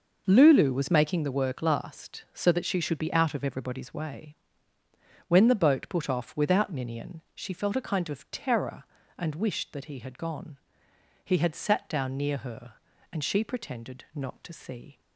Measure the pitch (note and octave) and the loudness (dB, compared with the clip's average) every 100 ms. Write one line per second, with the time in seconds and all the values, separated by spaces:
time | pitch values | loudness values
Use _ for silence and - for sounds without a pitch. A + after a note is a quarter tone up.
0 | _ _ - G3+ D4+ C#4 C#3 B2+ C#3 D#3+ | _ _ 4 8 10 8 6 2 2 2
1 | D3+ F3 C#3+ C3 C3 - D#3+ D3 - - | 4 0 -2 -2 -2 0 0 0 -2 -16
2 | - - - - F3+ E3 - F3+ - D3+ | -18 -18 -18 2 2 2 0 -4 -2 -2
3 | D#3 E3 E3 B2+ C3+ C3+ B2+ C3 B2 D3+ | 0 0 0 0 -4 -4 -6 -8 -8 -8
4 | D#3 A#2+ D3+ - _ _ _ _ _ _ | -8 -10 -16 -20 _ _ _ _ _ _
5 | _ - _ F3 A3+ A3+ D#3 C3+ - E3+ | _ -20 _ 6 6 6 4 2 -2 -4
6 | - B2 - - D3 F#3 - D3 A#2+ A#2 | -2 -4 -4 -2 2 2 2 -4 -6 -8
7 | - D#3+ _ - - F3+ G3+ F#3 - F#3+ | -10 -14 _ -14 -10 -4 -4 -4 -2 -4
8 | E3+ C#3+ - - - A3+ B2 - _ _ | -2 -8 -10 -10 -2 0 0 -10 _ _
9 | _ - E3 D3 G#3 - - C#3 - C3+ | _ -6 -6 -2 -2 -4 -8 -10 -10 -12
10 | B2+ B2 E3 D3 - C#3 _ _ _ _ | -12 -8 -8 -8 -10 -16 _ _ _ _
11 | _ _ - F3+ E3 - - G#3 _ D3 | _ _ -2 2 2 -2 -2 -2 _ -4
12 | C3 C3+ C#3+ C#3+ B2+ A2+ A#2 _ _ _ | -4 -2 -2 -4 -6 -10 -14 _ _ _
13 | _ D#3+ - G3+ A3+ B3 - A#2+ A2+ C3 | _ -8 -2 -2 -2 -8 -8 -10 -10 -14
14 | - D3+ C3 - - E3 - B2 C#3 - | -12 -8 -8 -10 -18 -14 -12 -12 -14 -20
15 | _ | _